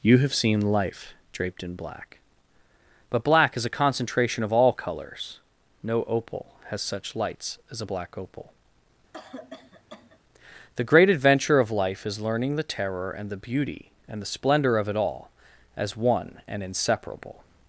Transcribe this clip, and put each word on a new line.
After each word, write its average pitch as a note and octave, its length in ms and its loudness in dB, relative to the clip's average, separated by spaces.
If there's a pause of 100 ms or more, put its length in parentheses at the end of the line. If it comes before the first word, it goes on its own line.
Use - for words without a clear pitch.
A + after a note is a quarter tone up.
You A#2 140 10
have C3+ 160 2
seen G#2 380 2
life G2+ 420 -4 (180)
draped F#2 300 -6
in F2+ 140 -8
black. - 420 -14 (920)
But A#2 120 0
black D3+ 320 4
is A#2 100 -4
a - 140 -6
concentration B2 640 0
of G2+ 80 -2
all A#2 220 6
colors. - 680 -10 (420)
No A2+ 240 -2
opal - 460 -6 (180)
has G#2 100 -6
such - 340 -8
lights - 440 -6 (100)
as A2+ 120 -10
a G2 100 -8
black F2+ 280 -8
opal. - 360 -14 (2250)
The A#2+ 80 0
great F3 240 8
adventure C#3 500 6
of A2+ 120 2
life F#2+ 340 -2
is G#2+ 160 -6
learning A#2 340 -2
the D#3 80 -4
terror F#2+ 500 -6
and G2+ 160 -8
the G2+ 60 -6
beauty A#2+ 520 -4 (220)
and G#2+ 120 -8
the G2 100 -8
splendor C3+ 460 2
of G2+ 100 0
it G#2 80 -2
all F2 360 -4 (440)
as G#2 220 -6
one A2+ 380 0 (120)
and G#2 160 -8
inseparable. - 800 -4 (240)